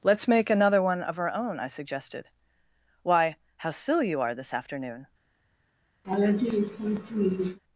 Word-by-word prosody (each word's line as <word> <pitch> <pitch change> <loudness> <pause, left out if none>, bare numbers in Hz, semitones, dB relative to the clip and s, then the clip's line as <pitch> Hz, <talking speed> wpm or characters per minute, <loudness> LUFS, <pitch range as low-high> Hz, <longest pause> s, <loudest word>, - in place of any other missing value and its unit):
"Let's 205 +4 +4
make 230 -2 +5
another 205 -2 +6
one 180 -1 0
of 170 +1 -6
our 175 -1 0
own," 220 -6 -4
I 125 - -4
suggested. 135 0 -7 0.8
"Why, 165 -3 +4 0.2
how 160 0 -5
silly 275 - +1
you 145 -4 -1
are 120 0 -1
this 130 0 -3
afternoon." 130 -1 -7
170 Hz, 125 wpm, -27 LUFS, 140-205 Hz, 0.8 s, another